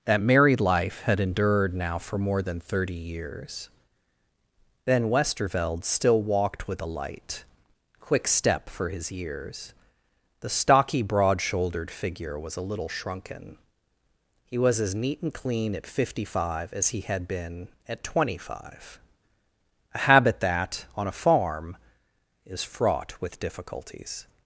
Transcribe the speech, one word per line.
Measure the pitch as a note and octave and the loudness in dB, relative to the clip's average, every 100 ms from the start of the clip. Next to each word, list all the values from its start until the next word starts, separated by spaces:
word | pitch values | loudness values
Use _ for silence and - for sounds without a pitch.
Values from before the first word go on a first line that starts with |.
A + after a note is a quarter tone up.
That | - G#2 | 4 2
married | G#2+ C3 C#3+ C3 | 6 8 8 6
life | F#2+ F2 F2+ - | 4 4 0 -4
had | - G2+ | 0 2
endured | F#2+ F#2 G#2 G2+ G2 | 2 2 4 4 2
now | F2+ F2 E2+ | 0 -2 -4
for | - G2+ | -4 -2
more | G2+ G2 | 0 0
than | F#2 F2 | -2 -6
thirty | - G2 F#2 | -2 -2 -2
years. | E2+ E2 E2 D2+ - D3 - - _ _ _ _ _ _ _ _ _ _ _ | -4 -8 -8 -8 -10 -12 -12 -14 _ _ _ _ _ _ _ _ _ _ _
Ben | - B2+ A2+ | 2 2 4
Westerveld | B2+ D3 - G2 F2+ E2+ E2+ | 2 2 -2 -2 -2 -2 -2
still | - - B2 A2 | -4 0 4 4
walked | G#2+ G2+ G2+ - - | 4 2 2 -2 -8
with | F#2 | -6
a | E2 | -6
light, | D#2+ C#2+ - - - - _ _ _ _ _ | -6 -8 -12 -12 -14 -14 _ _ _ _ _
quick | - C3+ - | 0 0 2
step | - - E2 - | 2 2 0 -4
for | - F2 | -6 -6
his | F2 - | -4 -8
years. | F#2 E2+ C#2+ - - - - _ _ _ _ _ _ | -8 -6 -6 -10 -12 -16 -20 _ _ _ _ _ _
The | B2 | -6
stocky, | - - C3+ C3+ C#3+ | 0 8 8 8 0
broad | G2+ G#2 F#2+ F#2+ | 2 4 4 4
shouldered | - F#2+ F2+ E2+ D#2+ | 0 0 0 -2 -8
figure | - G2 E2 D#2 D2 | -6 -6 -6 -8 -8
was | D#2+ - | -8 -8
a | F#2+ | -6
little | G2+ E2 | -6 -6
shrunken. | - G2 F#2 - - F#2 - _ _ _ _ _ _ _ _ _ | -6 -6 -8 -10 -14 -14 -20 _ _ _ _ _ _ _ _ _
He | B2 | 2
was | B2+ A2 | 4 4
as | G2+ | 0
neat | G2 B2+ D3+ | 0 -4 -2
and | E3 | -4
clean | - C3 A2+ A2 | -4 -4 -2 -2
at | G2 | -4
fifty | - - B2 - | -4 -2 -2 -2
five | G#2 F#2+ E2+ D#2+ - | -4 -2 -2 -4 -6
as | G#2 - | -2 -2
he | G#2+ | -2
had | F#2 F#2+ F2+ | -4 -4 -4
been | F#2 E2+ E2+ F2+ _ - | -6 -6 -10 -14 _ -12
at | A#2 | -10
twenty | - E3 C#3 - | -2 0 0 -2
five | - - - - - - _ _ _ _ _ _ _ _ _ | -10 -12 -12 -18 -20 -20 _ _ _ _ _ _ _ _ _
a | - | -2
habit | - C3+ A#2 - | 8 8 8 2
that, | F#2 F2 F#2 - - | 0 0 -2 -6 -10
on | - | -6
a | G2 | -6
farm, | - E3 D#3 F2 D#2 E2 E2+ _ _ _ _ _ _ | 0 4 4 2 -4 -10 -14 _ _ _ _ _ _
is | - F#2 | -14 -10
fraught | - - A2+ D2 - - | -10 0 2 2 -4 -8
with | F2+ - | -8 -4
difficulties. | F2+ - - - - - - - - _ | -6 -6 -10 -10 -10 -16 -12 -14 -16 _